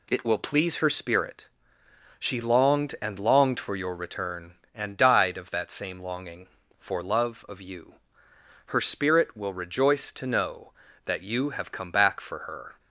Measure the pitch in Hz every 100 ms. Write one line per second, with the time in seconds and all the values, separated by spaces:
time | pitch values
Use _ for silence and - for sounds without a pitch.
0 | - 117 117 107 - 147 165 - 151 -
1 | - 107 90 - - _ _ _ _ _
2 | - _ - 123 117 120 139 147 143 -
3 | 107 98 104 135 135 123 - 98 92 87
4 | 87 - 90 87 85 - _ 117 104 98
5 | 131 113 92 90 90 87 87 - 98 92
6 | 90 90 90 85 92 _ _ _ - 92
7 | 90 110 120 113 - 95 95 90 85 -
8 | _ _ _ _ _ - - 127 - -
9 | 147 165 - 107 101 92 90 123 139 143
10 | - - 131 113 87 80 - _ - _
11 | - 90 92 120 143 113 92 - 90 95
12 | 98 - - 78 78 78 - - _